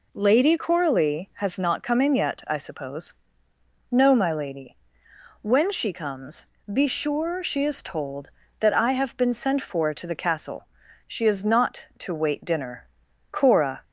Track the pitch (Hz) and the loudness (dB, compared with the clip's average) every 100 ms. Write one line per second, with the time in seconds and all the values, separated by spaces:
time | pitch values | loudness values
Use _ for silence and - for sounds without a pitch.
0 | _ 196 202 233 269 330 - 349 349 214 | _ 0 4 6 6 2 2 2 4 4
1 | 151 147 190 - 202 190 175 170 - 240 | 2 -2 -8 -6 -2 0 0 -2 0 2
2 | 277 262 147 - - 151 - - 131 143 | 2 2 0 -4 -6 -6 -6 -10 -10 -4
3 | - - _ _ _ _ _ _ _ 247 | -4 -4 _ _ _ _ _ _ _ 4
4 | 269 254 180 156 139 139 135 _ _ _ | 4 4 2 -2 -6 -10 -16 _ _ _
5 | _ - - _ 208 262 359 392 214 165 | _ -20 -20 _ 0 2 2 0 -4 -4
6 | 151 131 131 - - _ - 202 285 - | -8 -8 -6 -6 -8 _ -4 0 0 0
7 | 302 294 330 359 - 277 285 285 - 160 | -2 -2 -4 -4 -4 -2 -2 -2 -4 -6
8 | 139 139 147 _ _ _ 214 - 233 262 | -6 -8 -12 _ _ _ 0 2 0 0
9 | 262 - 247 233 269 277 - 175 156 151 | -4 -2 -2 0 -2 -2 -2 -2 -2 -4
10 | 170 165 175 156 - 107 _ _ _ - | -8 -4 -2 -2 -6 -10 _ _ _ -20
11 | _ - 226 196 208 226 - - - _ | _ 0 0 2 2 2 0 -4 -20 _
12 | - 160 156 - 160 160 127 120 - _ | -8 -2 -2 -2 -2 -2 -2 -12 -18 _
13 | _ _ _ - 269 190 139 131 _ | _ _ _ 2 4 6 2 -4 _